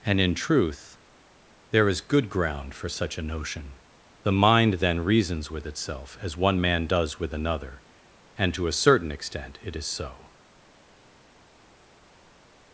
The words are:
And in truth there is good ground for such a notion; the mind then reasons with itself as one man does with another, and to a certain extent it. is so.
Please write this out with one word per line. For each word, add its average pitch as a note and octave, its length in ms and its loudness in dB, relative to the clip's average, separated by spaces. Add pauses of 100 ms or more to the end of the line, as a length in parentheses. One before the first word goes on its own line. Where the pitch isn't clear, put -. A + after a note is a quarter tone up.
And G2 140 2
in F2+ 160 2
truth F2+ 600 -2 (720)
there A2 180 4
is F#2 120 0
good C3+ 300 0
ground D2+ 440 -4
for - 140 -8
such - 300 -6
a E2+ 40 -6
notion; D2+ 520 -8 (480)
the G#2 100 2
mind A2 420 6
then E2+ 260 2
reasons E2+ 500 2
with D2+ 160 -8
itself C#2+ 560 -10
as D#2+ 140 -8
one F#2 240 2
man F2 260 2
does E2 320 0
with D#2 160 -4
another, D#2 480 -4 (540)
and F2+ 180 0
to F2 140 -2
a D#2+ 40 0
certain F#2+ 380 2
extent C#2+ 500 -10
it. - 140 -10
is D#2 120 -8
so. - 420 -10 (2500)